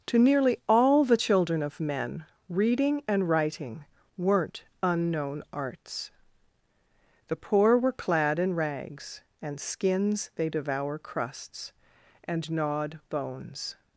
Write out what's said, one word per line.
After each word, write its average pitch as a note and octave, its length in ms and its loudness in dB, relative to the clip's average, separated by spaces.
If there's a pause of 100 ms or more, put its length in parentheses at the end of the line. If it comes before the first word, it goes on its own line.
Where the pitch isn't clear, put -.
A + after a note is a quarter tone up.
To A#3+ 100 2
nearly C4+ 400 6 (100)
all C4+ 360 6
the A#3 140 4
children E3+ 460 2
of D3 180 -6
men, C#3+ 460 -4 (240)
reading B3 580 0
and G3 200 0
writing D#3 580 -2 (320)
weren't F#3 460 0 (200)
unknown E3 680 -2
arts. - 600 -8 (1160)
The D#3+ 80 -2
poor G#3+ 420 4
were B3 140 2
clad D#3 480 0
in F#3 160 0
rags D3 680 -6 (200)
and D3 180 -8
skins G3+ 760 -2
they D#3+ 140 -2
devour C#3+ 480 -4
crusts, - 760 -10 (520)
and E3 260 -4
gnawed D3+ 500 -2 (100)
bones. C3 680 -8 (180)